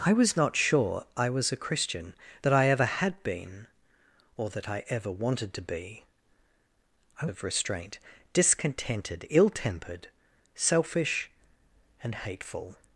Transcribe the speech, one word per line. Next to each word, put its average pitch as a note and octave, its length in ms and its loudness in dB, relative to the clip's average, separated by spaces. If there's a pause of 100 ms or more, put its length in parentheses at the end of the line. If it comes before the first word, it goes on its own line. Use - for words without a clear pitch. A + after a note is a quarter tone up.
I F#3+ 100 6
was A3+ 220 6
not D3 200 2
sure G2 500 2 (100)
I B2 140 0
was B2+ 220 0
a C3+ 40 -2
Christian, F#2 600 -6 (280)
that C3+ 100 4
I C3+ 160 6
ever C3+ 160 4
had F#3 400 -2
been, F#2+ 420 -6 (680)
or G#2+ 140 -4
that - 180 -8
I G#2 200 -6
ever A2 220 -4
wanted A2 440 -2
to - 60 -8
be. F2+ 440 -10 (1160)
I D#3 80 -2
of F#2+ 140 -8
restraint, F#2 540 -4 (360)
discontented, - 960 0
ill F#3+ 200 8
tempered, F2+ 600 -6 (440)
selfish - 760 0 (720)
and A#2 100 -4
hateful. F#2 600 -10 (200)